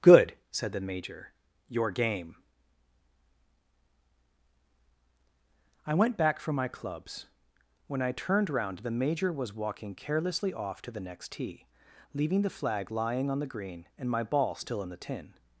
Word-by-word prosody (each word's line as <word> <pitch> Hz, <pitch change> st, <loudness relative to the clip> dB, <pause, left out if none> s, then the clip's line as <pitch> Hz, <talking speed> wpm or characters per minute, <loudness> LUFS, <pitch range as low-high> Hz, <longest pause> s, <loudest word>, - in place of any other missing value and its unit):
"Good," 175 Hz, -1 st, +13 dB
said -, -, -2 dB
the 100 Hz, -, -3 dB
Major. 95 Hz, -1 st, -7 dB, 0.3 s
"Your 115 Hz, -2 st, +1 dB
game." 95 Hz, -6 st, -1 dB, 3.4 s
I 150 Hz, -, -1 dB
went 220 Hz, +7 st, +5 dB
back 155 Hz, -2 st, +4 dB
for 155 Hz, -, -3 dB
my 130 Hz, -3 st, +1 dB
clubs. -, -, -9 dB, 0.6 s
When 135 Hz, -2 st, -3 dB
I 125 Hz, 0 st, +2 dB
turned 195 Hz, +10 st, +2 dB
round 95 Hz, -10 st, -1 dB
the 120 Hz, +3 st, -4 dB
Major 150 Hz, +10 st, +1 dB
was 130 Hz, -10 st, -4 dB
walking 105 Hz, -1 st, -5 dB
carelessly 170 Hz, -, -1 dB
off 100 Hz, -1 st, -5 dB
to 120 Hz, -, -8 dB
the 110 Hz, -, -7 dB
next 90 Hz, -2 st, -9 dB
tee, -, -, -7 dB, 0.5 s
leaving 155 Hz, +7 st, +2 dB
the 200 Hz, -1 st, -1 dB
flag 100 Hz, -3 st, -2 dB
lying 115 Hz, +5 st, 0 dB
on 135 Hz, -, 0 dB
the 145 Hz, 0 st, -2 dB
green 95 Hz, -8 st, -9 dB
and 125 Hz, -, -4 dB
my 115 Hz, -1 st, +1 dB
ball 140 Hz, +4 st, +2 dB
still 105 Hz, -, -4 dB
in 95 Hz, -, -6 dB
the 90 Hz, -, -10 dB
tin. -, -, -8 dB
125 Hz, 155 wpm, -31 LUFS, 105-155 Hz, 3.4 s, Good